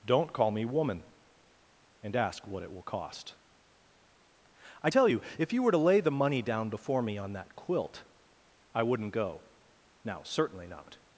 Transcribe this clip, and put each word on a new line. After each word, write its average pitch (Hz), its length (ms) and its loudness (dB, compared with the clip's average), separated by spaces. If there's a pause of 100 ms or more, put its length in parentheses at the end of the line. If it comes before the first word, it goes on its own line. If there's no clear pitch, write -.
Don't 127 300 2
call 110 180 4
me 107 140 -2
'woman,' 120 380 -2 (960)
and 104 140 -8
ask 110 320 -2
'what 95 160 -8
it 82 80 -12
will 90 120 -14
cost.' - 520 -10 (1500)
I 156 60 4
tell 247 220 6
you, 120 160 4 (160)
if - 160 0
you 247 100 2
were 240 80 6
to 180 60 4
lay 175 220 6
the 160 120 2
money 139 300 2
down 110 280 -2
before 127 320 -2
me 107 160 -2
on 98 160 -8
that 95 220 -12
quilt, - 480 -4 (720)
I 117 100 2
wouldn't 113 300 0
go 98 280 -4 (600)
now 92 200 -8
certainly 95 440 -4
not. 78 300 -16 (200)